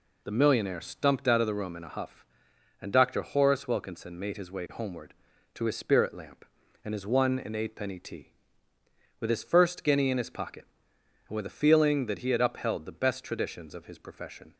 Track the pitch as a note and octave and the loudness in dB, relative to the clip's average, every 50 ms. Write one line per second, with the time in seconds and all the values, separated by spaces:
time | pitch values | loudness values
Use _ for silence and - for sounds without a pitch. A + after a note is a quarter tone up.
0 | _ _ _ _ _ G#2+ G#2 A#2 C#3+ D3 C#3 A#2 G2+ F#2+ F2+ E2+ - - - _ | _ _ _ _ _ -4 2 4 6 6 6 4 2 -2 -4 -6 -8 -12 -8 _
1 | - C#3+ C#3 C3 - C3 A#2+ A#2 A#2 G#2+ G#2 G#2 G2 F2+ E2+ E2+ E2+ D#2 - G#2+ | 2 2 2 2 2 2 4 4 4 2 0 -2 -4 -4 -6 -10 -12 -10 -8 -8
2 | F#2 - - _ _ _ _ _ _ _ _ _ _ _ _ _ - G2+ G#2 B2+ | -8 -8 -12 _ _ _ _ _ _ _ _ _ _ _ _ _ -8 2 4 4
3 | B2+ - - G#2 F#2+ - - C#3+ C#3 C#3 C#3 - - - A#2+ G2+ - G2 F2+ - | 4 4 2 -4 -4 -2 2 4 4 4 4 0 0 -2 -2 -2 -2 -6 -12 -10
4 | - F2+ F2 F2 G2 G#2 G2 - F#2+ F2+ F#2 F#2+ F2+ - - - A2+ G2+ F2 E2 | -12 -12 -8 -6 -6 -6 -6 -6 -8 -8 -6 -8 -8 -8 -6 -8 -6 -6 -6 -10
5 | D#2 D2+ - _ _ _ _ _ _ _ _ - A2+ A2+ G2+ - - - C#3+ B2+ | -12 -14 -20 _ _ _ _ _ _ _ _ -4 -2 -2 -2 -4 0 2 4 4
6 | A2 - - F2+ E2 D2 - _ - _ _ _ _ _ _ _ _ G#2+ A2 G2+ | 4 2 -4 -10 -14 -14 -16 _ -20 _ _ _ _ _ _ _ _ -6 -6 -4
7 | F#2+ G#2 A#2+ C3 C3 C3 C3 C3 - A2 A2 A2 A2 A2 _ - G#2 G2+ F#2 F2+ | -2 2 2 4 4 4 2 -2 -4 -6 -4 -4 -4 -6 _ -8 -8 -8 -8 -10
8 | _ - F#2+ D#2 C#2 _ _ _ _ _ _ _ _ _ _ _ _ _ _ _ | _ -12 -12 -12 -14 _ _ _ _ _ _ _ _ _ _ _ _ _ _ _
9 | _ _ _ _ B2 A2 A#2 - - - - F3 F3+ E3 - - _ D3 C#3+ C#3+ | _ _ _ _ -2 -2 -2 -2 0 4 6 6 6 6 0 -4 _ 2 2 2
10 | C#3 C3+ C3 B2+ A#2 - _ - F#2 - - - - _ _ _ _ _ _ _ | 2 0 0 -2 -4 -4 _ -8 -8 -8 -10 -18 -20 _ _ _ _ _ _ _
11 | _ _ _ _ _ _ G#2+ G#2+ G2 F#2+ - - - D3 D#3 D#3 D3+ D3 D3 C#3+ | _ _ _ _ _ _ -6 -6 -6 -6 -4 2 6 6 6 6 6 4 2 0
12 | B2+ G#2 G2+ - A#2+ B2+ B2 A2 A#2+ B2 - - - A#2 G2+ E2 D#2+ F2 E2 _ | 0 -2 -4 -4 0 0 2 2 2 0 0 -2 -2 -2 -2 -2 -6 -10 -6 _
13 | C3 C3 B2+ - - - A#2 G#2 G#2+ - - F2+ E2 D2+ E2+ F2 - - F2 - | -2 -2 -2 -2 -8 -8 -4 -4 -4 -4 -4 -12 -12 -12 -12 -14 -12 -14 -16 -16
14 | - - - - F2 D#2+ - - - D#2+ D#2+ | -16 -20 -12 -12 -12 -12 -12 -16 -18 -20 _